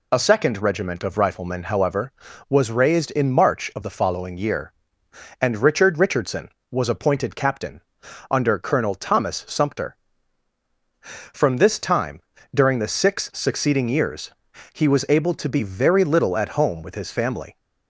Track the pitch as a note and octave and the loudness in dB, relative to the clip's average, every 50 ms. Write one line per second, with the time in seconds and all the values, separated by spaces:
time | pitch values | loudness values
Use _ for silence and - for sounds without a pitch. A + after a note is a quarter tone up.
0 | _ _ - B2+ - - G#3+ G#3+ - C#3 G#2+ G2 G#2 G#2 F#2+ - G2 F2+ F2 F2 | _ _ 0 0 4 4 4 4 4 -2 -2 0 0 -2 0 -2 -4 -6 -6 -4
1 | - F#2+ - G#2 G2+ F#2+ - - F2+ F2 F2+ F2+ F2 F2 G#2 G2 F#2+ F2+ F#2 G2 | -6 -4 2 2 2 2 0 -4 -8 -8 -6 -8 -6 -4 0 0 0 2 0 -2
2 | A#2 C3 _ _ - - - - - _ C3+ C#3 C3 G#2+ A2+ A#2+ B2+ D3+ E3 E3+ | -4 -4 _ _ -20 -20 -20 -20 -6 _ 2 2 2 2 2 2 2 4 4 0
3 | D3 - - D3 C#3 C3+ B2+ D3 F#3 A2+ E2 - - - - A2 F#2+ G2 - - | -2 -2 -2 -2 0 2 4 4 4 4 2 -2 -8 -10 -10 -8 -10 -10 -2 -2
4 | G#2+ F#2 F2+ F2+ F2+ F#2 F2+ F2+ G2+ A2 F#2 D2 D2 - _ _ _ _ _ _ | 0 0 0 -4 -6 -8 -6 -4 -2 -2 -2 -2 -4 -10 _ _ _ _ _ _
5 | _ _ _ - - - - _ C3 B2+ A2+ G#2 A#2 D3+ D3+ - F#3+ F#3+ E3 D3 | _ _ _ -20 -20 -20 -4 _ -2 -2 0 2 2 2 4 6 4 4 4 2
6 | F#3 G3+ - B2+ F#2+ - - E2 C2 - _ _ _ _ B2 B2+ B2 A2 A2 - | 0 0 0 -4 -4 -4 -8 -10 -10 -12 _ _ _ _ -4 -2 0 0 -2 0
7 | - D3+ C#3+ C3+ C3 G#2 - - - C#3 C3+ - - D2+ - - _ _ _ _ | 2 0 0 2 -2 -6 -4 -2 -2 -2 -2 -2 -10 -10 -10 -16 _ _ _ _
8 | - - - - - - - C3 B2 A2+ G#2+ F#2+ - - D3+ C3 A2+ G#2 G2 - | -20 -20 -20 -20 -6 -2 0 2 2 2 0 0 0 0 0 0 2 0 -4 -6
9 | - - G#3 A3+ G#2+ F2+ - - - - - - D3 C#3+ - - F2 - - _ | 0 0 0 2 2 -2 -8 -10 -12 -10 -2 -2 -2 0 0 -8 -8 -8 -10 _
10 | _ _ _ _ _ _ _ _ _ _ _ _ _ _ _ _ _ _ _ _ | _ _ _ _ _ _ _ _ _ _ _ _ _ _ _ _ _ _ _ _
11 | _ - - - - - _ - D3+ C3+ B2+ B2 F3 G#3+ - - - - F3+ C#3+ | _ -20 -18 -18 -20 -20 _ 2 2 2 4 4 2 2 2 -2 -2 -2 -2 -2
12 | F#2 D2 D2 - _ _ _ _ - _ - C3 C3+ C3+ C3 A#2+ A2 G#2 - - | -2 -4 -10 -16 _ _ _ _ -20 _ 2 2 2 4 2 0 -4 -4 -2 0
13 | - G3 G3 - - - - - - C#3 - - - D3 C#3 C3+ B2 A#2 C3 D#3 | 0 0 0 0 -12 -10 -10 -4 -4 -4 -2 0 -2 0 0 0 0 0 0 0
14 | A#2+ D#2 C#2+ - - - _ _ _ _ _ - - - _ - D#3 C#3+ C#3 C3+ | -2 -2 -4 -10 -14 -16 _ _ _ _ _ -20 -20 -20 _ 0 2 2 4 2
15 | C3 - D3 D#3 D3+ F3 E3+ - - C#3+ A#2 C#3+ A2 F#2+ F#2 F#2+ B2+ D#3+ F#3 G3 | 2 2 2 2 2 -2 -4 -4 -6 -4 -2 -2 -4 -4 -2 0 2 4 4 4
16 | F#3 D3 D3 E3 B2 F#2+ F2+ F#2+ G#2 - - D3 D3+ A#2 E2+ D#2+ D#2+ F2 - G#2+ | 2 2 2 2 2 2 0 0 -2 -2 0 0 0 0 0 -6 -10 -10 -8 -8
17 | F#2 - - - A2+ B2+ A#2+ E2+ D2 - - _ _ _ _ _ _ | -10 -6 -4 -4 -2 -2 -4 -6 -8 -12 -18 _ _ _ _ _ _